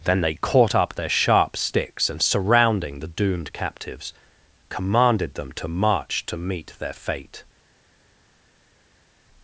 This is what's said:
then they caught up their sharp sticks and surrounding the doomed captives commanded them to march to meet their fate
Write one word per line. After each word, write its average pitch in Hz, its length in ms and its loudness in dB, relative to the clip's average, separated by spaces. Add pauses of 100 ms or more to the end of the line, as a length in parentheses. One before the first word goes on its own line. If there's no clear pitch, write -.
then 92 180 2
they 80 120 0
caught 117 400 4
up 92 220 2
their 82 140 -4
sharp 95 460 2
sticks - 540 -2
and 80 140 -4
surrounding 101 760 2
the 80 60 -8
doomed 90 460 -2
captives - 600 -8 (560)
commanded 98 640 2
them 69 180 -6
to - 140 -8
march 90 580 0
to 87 120 -8
meet 90 420 -6
their 71 140 -6
fate - 500 -8 (2000)